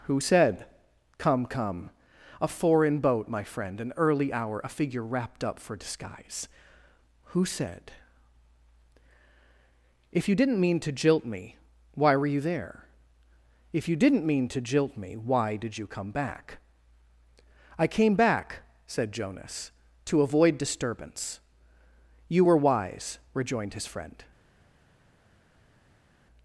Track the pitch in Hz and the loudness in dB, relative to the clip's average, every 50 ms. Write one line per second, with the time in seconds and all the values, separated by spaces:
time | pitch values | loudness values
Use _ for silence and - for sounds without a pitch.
0 | - - 139 135 - - 185 180 156 120 92 - - - _ _ _ _ _ _ | -2 -2 -2 -2 2 4 6 6 6 4 2 -4 -12 -20 _ _ _ _ _ _
1 | _ _ _ - - 160 135 127 123 - - 131 113 101 90 87 82 98 _ _ | _ _ _ -2 0 2 2 2 0 -4 -4 -4 -4 -4 -4 -6 -10 -14 _ _
2 | _ _ _ _ - - - - - 156 - - - 170 160 156 156 151 147 147 | _ _ _ _ -20 -20 -6 -6 -6 -6 -4 0 2 4 6 6 4 4 2 2
3 | 131 139 123 113 104 - 117 104 104 - - 123 104 92 95 107 117 123 - - | 2 2 2 0 -2 -4 -6 -6 -6 -6 -8 -8 -8 -8 -8 -8 -10 -10 -2 0
4 | 165 156 151 139 143 139 - 117 113 107 107 - - 131 - - 156 139 123 123 | 2 2 4 2 0 -2 -2 -4 -4 -4 -6 -6 -8 -10 -4 -4 -4 -4 -4 -8
5 | 113 113 123 127 117 - - - - 110 - - - - 113 - - - - - | -6 -4 -4 -4 -4 -6 -8 -6 -6 -6 -6 -8 -12 -12 -12 -12 -10 -12 -12 -12
6 | - 104 - - - - - - - - _ - - - - _ _ _ _ _ | -12 -14 -14 -18 -18 -14 -12 -12 -12 -14 _ -20 -20 -20 -20 _ _ _ _ _
7 | _ _ _ _ _ - - 175 185 - - - 147 90 87 - _ - - - | _ _ _ _ _ -6 -2 -2 -2 -2 -4 -6 -8 -8 -8 -14 _ -20 -20 -20
8 | - _ _ _ _ _ _ _ _ _ _ _ _ _ _ _ _ _ _ _ | -20 _ _ _ _ _ _ _ _ _ _ _ _ _ _ _ _ _ _ _
9 | _ _ _ _ _ _ _ _ _ _ _ _ _ _ _ _ _ _ _ _ | _ _ _ _ _ _ _ _ _ _ _ _ _ _ _ _ _ _ _ _
10 | _ _ - 180 - - 202 180 277 269 247 196 180 175 175 160 - 160 135 117 | _ _ -4 -2 2 2 4 4 4 2 4 2 2 2 2 0 -2 -4 -6 2
11 | - 156 160 151 - 120 107 92 95 110 - _ _ _ _ _ _ _ _ 139 | 4 4 4 4 0 -6 -10 -10 -12 -16 -20 _ _ _ _ _ _ _ _ 2
12 | 147 151 135 139 143 147 143 143 135 165 175 139 87 87 - - - _ _ _ | 4 4 4 4 2 0 -2 -2 -2 -4 -6 -6 -8 -10 -14 -20 -20 _ _ _
13 | _ _ _ _ _ _ _ _ _ _ _ _ _ _ - 160 - 165 170 147 | _ _ _ _ _ _ _ _ _ _ _ _ _ _ -4 -4 -2 -2 2 4
14 | 170 302 285 220 151 156 147 135 127 120 - 135 123 113 135 147 139 131 - 110 | 4 4 4 4 2 2 2 2 0 -2 -4 -6 -4 0 2 2 0 0 -6 -12
15 | 98 92 95 107 107 120 131 123 110 107 107 104 110 113 104 110 104 - - 107 | -12 -10 -12 -10 -4 0 0 0 0 0 -4 -6 -8 -10 -8 -10 -12 -10 -10 -10
16 | 98 101 104 143 143 113 - - - - - - _ _ _ _ _ _ _ _ | -10 -6 -6 -6 -6 -6 -8 -12 -16 -20 -20 -20 _ _ _ _ _ _ _ _
17 | _ _ _ _ _ _ _ _ _ _ _ _ _ - - - 165 156 - - | _ _ _ _ _ _ _ _ _ _ _ _ _ -18 -2 0 0 0 4 4
18 | 220 220 202 180 233 220 160 101 - - - - - _ _ _ _ - - - | 4 4 6 6 4 4 4 0 -2 -8 -16 -18 -18 _ _ _ _ -8 -4 -4
19 | 120 107 104 117 104 95 95 92 - - - - - - _ _ _ _ _ _ | -4 -2 -4 -6 -6 -6 -8 -12 -14 -14 -14 -14 -14 -14 _ _ _ _ _ _
20 | _ - - 151 143 131 143 151 165 170 151 131 143 - - - 143 120 107 - | _ 0 2 2 2 4 4 6 6 6 4 2 -6 -6 -6 -6 -6 -6 -6 -8
21 | 76 76 _ - - - - - _ _ _ _ _ _ _ _ _ _ _ _ | -12 -16 _ -12 -12 -12 -12 -16 _ _ _ _ _ _ _ _ _ _ _ _
22 | _ _ _ _ _ _ 160 180 180 175 170 151 143 143 131 110 95 90 - - | _ _ _ _ _ _ 2 4 6 6 6 6 6 4 4 2 0 -4 -8 -12
23 | - - - - _ _ _ 135 127 117 139 113 104 98 - 110 - - - - | -12 -14 -14 -16 _ _ _ 0 0 0 0 -2 -4 -6 -8 -10 -12 -10 -10 -10
24 | 82 82 - - - - _ _ _ _ _ _ _ _ _ _ _ _ _ _ | -12 -12 -16 -20 -20 -20 _ _ _ _ _ _ _ _ _ _ _ _ _ _
25 | _ _ _ _ _ _ _ _ _ _ _ _ _ _ _ _ _ _ _ _ | _ _ _ _ _ _ _ _ _ _ _ _ _ _ _ _ _ _ _ _
26 | _ _ _ _ _ _ _ _ | _ _ _ _ _ _ _ _